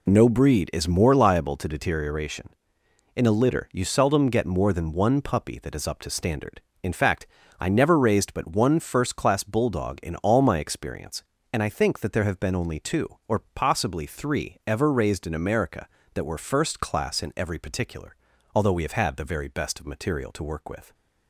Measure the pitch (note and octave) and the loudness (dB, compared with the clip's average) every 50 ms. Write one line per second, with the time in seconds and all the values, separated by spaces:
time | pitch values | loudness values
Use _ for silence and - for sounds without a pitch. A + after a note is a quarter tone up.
0 | _ - G2 G#2 A#2 B2 A2 A#2+ C3+ C#3+ C3 G2+ D#2+ - - F2 E2 F2 F2 F2+ | _ 6 6 8 8 6 6 4 4 6 4 4 2 -2 -4 -4 -2 0 4 6
1 | A2 B2+ D3 C#3 A#2 G2+ F#2 E2+ C#2+ D2 C#2+ - - E2 D#2 C#2+ - F2+ D#2+ D#2 | 6 6 6 6 6 6 4 4 0 -2 -6 -4 -6 -6 -6 -4 -4 -4 -2 -2
2 | D2 D2 D2 D2+ D2+ D2 - - - - _ _ _ _ _ _ _ _ _ _ | -2 -4 -4 -4 -6 -6 -8 -12 -14 -18 _ _ _ _ _ _ _ _ _ _
3 | _ _ _ B2+ B2 A2+ G#2 G#2+ B2+ B2+ D2+ B1+ - _ - F#2 F#2 - - - | _ _ _ 2 4 4 4 4 4 2 2 -2 -6 _ -6 -4 -4 -2 2 2
4 | C3 C#3+ D3+ D3 C#3+ B2+ A2+ A2+ - - F#2 F2+ G2 G#2 F#2 E2+ E2 D#2+ D2+ F2 | 4 4 4 4 2 2 2 0 0 0 0 2 2 2 2 0 -2 -2 0 2
5 | G2 A#2 C3+ C#3+ C#3 - - A#2 _ - A#1 - - D2+ C#2+ D2 - - - _ | 2 2 2 0 0 -2 -4 -4 _ -6 -12 -10 -10 -10 -8 -6 -6 -6 -6 _
6 | - C#2 - - - F#2 D#2 C2+ - - - - _ _ _ _ - F#2 F2 - | -10 -10 -8 -4 -4 -4 -4 -6 -8 -14 -18 -20 _ _ _ _ -6 -6 -2 0
7 | C#3 A#2 E2+ - - _ _ _ _ _ _ - D2+ F#2 G2 A2 C#3 D#3 F3 D3+ | 0 0 0 -2 -8 _ _ _ _ _ _ -6 -2 2 4 4 4 4 4 4
8 | B2+ A2 G#2 G2+ F#2+ - - - - D#2 E2 G#2 A#2+ C3+ D#3 E3 - - - B2+ | 4 4 4 2 2 -2 -6 -10 -10 -4 0 2 2 4 2 0 -2 0 0 0
9 | B2 - - - - A#2 G2 G2+ - G#2 - A2 A#2+ A#2+ F2+ D#2+ B1+ A#1+ C#2 - | 0 0 -4 0 0 0 0 0 -4 -2 -2 0 0 0 -2 -4 -6 -6 -10 -10
10 | - F2 E2+ - - G2+ A2+ C3 C#3 B2+ F#2+ D#2 D2 - - - - C2+ A#1+ - | -10 -10 -10 -2 2 4 6 6 6 4 4 2 -2 -6 -8 -10 -8 -10 -10 -12
11 | - - - - _ _ _ _ _ _ - A2 G#2+ G#2+ - - G#3+ G3+ - - | -14 -14 -14 -16 _ _ _ _ _ _ -4 -2 -2 -4 0 2 2 2 2 -2
12 | - G#2 - A2+ G2+ G#2 F#2+ - - F#2 F#2 F#2 E2+ E2+ D#2+ D2 _ - - D#3+ | -6 -2 0 0 0 0 -2 -2 -2 -2 0 -2 -2 -2 -4 -6 _ -4 -4 -4
13 | A2+ - - _ _ - A2 G#2 _ _ _ - C3 C#3 D#3 - - G#2+ F2+ E2 | -4 -4 -10 _ _ -4 -4 -4 _ _ _ -2 -2 0 0 0 -2 -4 -4 -6
14 | D2+ - - - - D3 D3+ G#2 - - - _ _ G#2+ A2 A2 D3 D3+ C#3+ B2 | -8 -10 -12 -10 -6 -4 -2 -2 -4 -6 -12 _ _ -4 0 2 2 2 2 2
15 | G#2+ G#2 G2+ F#2 - E2+ D#2+ D#2+ E2+ G2 A2 A2+ G2 - - - - _ _ _ | 2 2 0 -2 -4 -6 -4 -4 -2 -2 0 -2 -2 -4 -6 -16 -16 _ _ _
16 | _ _ _ G2 D2 D2+ D#2+ - - - - C#3 D#3+ - - - - - - D#2 | _ _ _ -8 -6 -6 -8 -8 -6 -2 0 0 0 -2 -4 -8 -6 -4 -2 -4
17 | C#2+ C#2 - - - D2 - - F2+ E2 E2+ D2+ - D#2+ - - - - - - | -4 -4 -6 -6 -8 -6 -6 -8 -6 -6 -6 -8 -8 -10 -6 -6 -8 -8 -8 -18
18 | - - - _ _ _ _ _ _ _ _ A2 G#2 G#2 F#2 F2 D#2+ D2 - B2 | -18 -18 -20 _ _ _ _ _ _ _ _ 2 2 2 2 2 -2 -2 -2 -2
19 | G#2 D#2 C2+ - D2+ - E2+ D2+ C#2+ C2+ _ - D2+ - - - D2 D2 C#2 _ | -2 -2 -2 -6 -8 -6 -6 -6 -6 -6 _ -6 -6 -6 -8 -10 -10 -14 -12 _
20 | - G#2 E2 C#2+ B1+ - - - D#2+ D2 D2+ D2 _ - - - - - _ _ | -6 -4 -4 -4 -6 -10 -10 -10 -8 -8 -8 -10 _ -14 -16 -16 -16 -20 _ _
21 | _ _ _ _ _ | _ _ _ _ _